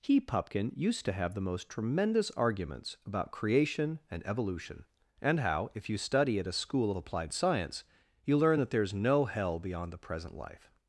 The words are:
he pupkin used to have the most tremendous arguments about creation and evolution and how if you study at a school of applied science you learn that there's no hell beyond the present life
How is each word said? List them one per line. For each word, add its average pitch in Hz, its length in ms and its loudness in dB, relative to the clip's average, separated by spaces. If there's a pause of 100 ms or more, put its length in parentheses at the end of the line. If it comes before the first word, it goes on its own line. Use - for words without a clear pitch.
he 277 180 4
pupkin 101 560 -2
used 185 300 -2
to 101 60 2
have 90 240 -2
the 98 60 -2
most 90 280 -2
tremendous 196 640 0
arguments 95 720 -2
about 98 260 -4
creation 151 680 2 (100)
and - 160 -8
evolution 104 600 -4 (360)
and 156 180 2
how 90 360 0
if 107 140 -8
you 107 80 0
study 131 440 2
at 92 80 -2
a 90 60 -4
school 117 380 0
of 98 60 0
applied 82 380 -4
science 151 500 0 (420)
you 143 120 4
learn 156 240 6
that 135 120 2
there's 104 220 2
no 123 340 4
hell 95 340 -2
beyond 87 320 -6
the - 60 -12
present 82 360 -8
life - 360 -14 (180)